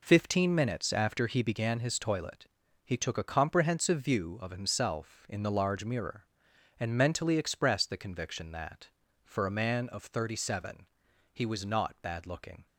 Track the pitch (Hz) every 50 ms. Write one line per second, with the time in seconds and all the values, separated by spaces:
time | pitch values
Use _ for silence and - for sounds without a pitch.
0 | - - 170 165 - - - 185 180 180 175 165 143 110 85 - - - - 101
1 | 107 107 - - 120 110 - 127 117 117 104 - 110 113 117 120 113 123 - -
2 | - 117 104 92 80 - - _ - _ _ _ _ _ _ _ _ - 123 -
3 | - 135 - - - - - 139 139 165 - 180 156 160 170 160 - - 180 147
4 | 131 143 131 107 82 85 87 113 - 92 92 90 98 98 - - 127 104 80 76
5 | - - - - - - 104 101 104 104 101 101 98 98 101 95 104 110 123 120
6 | 98 - - - _ _ _ _ _ _ _ _ _ _ _ _ 120 113 117 120
7 | 131 151 165 - 165 165 165 160 151 - - _ - 131 107 95 - - - -
8 | - 101 90 85 82 - - - 82 80 80 82 78 - - _ - - _ _
9 | _ _ _ _ _ _ - 113 101 95 101 107 110 117 120 123 123 123 - 104
10 | - - - 120 113 110 113 - - - 110 95 - - - - - _ _ _
11 | _ _ _ _ _ _ _ - 127 110 110 101 98 101 110 110 95 - - _
12 | - 87 85 82 - 90 87 - - - 90 90 - _ _